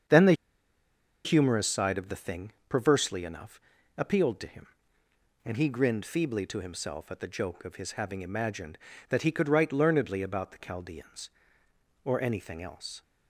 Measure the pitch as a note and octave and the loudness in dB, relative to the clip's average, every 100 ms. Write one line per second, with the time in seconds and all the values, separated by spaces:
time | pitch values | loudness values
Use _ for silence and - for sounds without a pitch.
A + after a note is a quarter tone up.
0 | _ D3+ F#3+ E3 _ _ _ _ _ _ | _ 8 10 6 _ _ _ _ _ _
1 | _ _ - D#3+ C3+ A2 G2 - G2 F#2+ | _ _ 2 4 4 2 0 0 0 -2
2 | F#2+ G2 - F2 G2+ _ _ C3 B2 C3+ | -6 -10 -8 -10 -12 _ _ 2 4 4
3 | - F#2+ E2+ D#2+ - - _ _ _ - | 2 -4 -8 -10 -16 -20 _ _ _ -8
4 | - G3+ D3+ G#2 D#2+ F2 - _ _ _ | 0 2 2 0 -12 -16 -20 _ _ _
5 | _ _ _ _ A#2 A2+ D3+ A#2+ C3 A2 | _ _ _ _ -8 -2 -2 2 2 2
6 | - E3+ D#3+ G#2+ F#2+ A2 F2+ E2+ F#2 D2+ | -4 -4 -2 -2 -4 -6 -8 -10 -10 -10
7 | - F#2 F#2 - G2 - F2+ - F#2 - | -10 -10 -8 -4 -6 -6 -14 -12 -12 -8
8 | G2+ F#2+ F2+ G#2+ A2+ G2+ D#2+ - - - | -8 -8 -6 -4 -4 -6 -12 -14 -20 -20
9 | - B2+ D#3+ E3 D3 D3+ D#3+ C#3 D#3 D#3 | -4 0 0 0 2 2 2 2 4 4
10 | B2 F#2+ F#2+ F#2+ F#2+ - - F2+ F2+ D#2 | 0 -4 -4 -6 -6 -12 -10 -10 -10 -14
11 | - - - _ _ _ _ _ _ _ | -16 -18 -18 _ _ _ _ _ _ _
12 | C#3 B2+ B2+ G#2+ - E2 F2 D2 - - | -4 -2 -2 -4 -8 -12 -12 -14 -16 -16
13 | _ _ | _ _